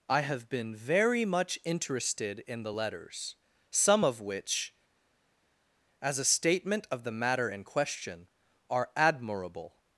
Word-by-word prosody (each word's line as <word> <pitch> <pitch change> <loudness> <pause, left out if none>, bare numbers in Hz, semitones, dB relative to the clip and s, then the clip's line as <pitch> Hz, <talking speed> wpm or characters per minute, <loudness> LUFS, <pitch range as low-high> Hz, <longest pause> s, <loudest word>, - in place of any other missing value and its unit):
I 145 - +4
have 140 -6 -5
been 115 -4 -5
very 215 - +3
much 180 -2 0
interested 135 - -2
in 120 -2 -9
the 105 -1 -6
letters, 110 0 -6 0.3
some 205 +1 +6
of 115 -4 +2
which, 100 -1 -3 1.3
as 140 0 -1
a 135 - -3
statement 185 - +4
of 130 -2 -4
the 120 - -5
matter 120 +2 0
in 100 -1 -9
question, 95 - -4 0.4
are 125 -1 -1
admirable. 115 - 0
125 Hz, 130 wpm, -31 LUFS, 110-165 Hz, 1.3 s, some